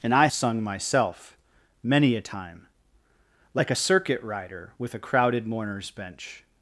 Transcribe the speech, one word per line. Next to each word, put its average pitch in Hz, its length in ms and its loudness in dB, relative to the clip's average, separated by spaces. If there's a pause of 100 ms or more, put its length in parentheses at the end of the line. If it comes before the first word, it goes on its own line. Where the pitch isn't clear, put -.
And 117 120 2
I 147 160 8
sung 113 320 0
myself, 101 720 -2 (460)
many 135 320 4
a 107 60 -4
time, 90 420 -14 (880)
like - 160 0
a 127 60 2
circuit 185 500 2
rider 95 560 -10
with 120 160 -6
a 110 40 -10
crowded 120 480 2
mourner's 104 440 -6
bench. - 540 -16 (160)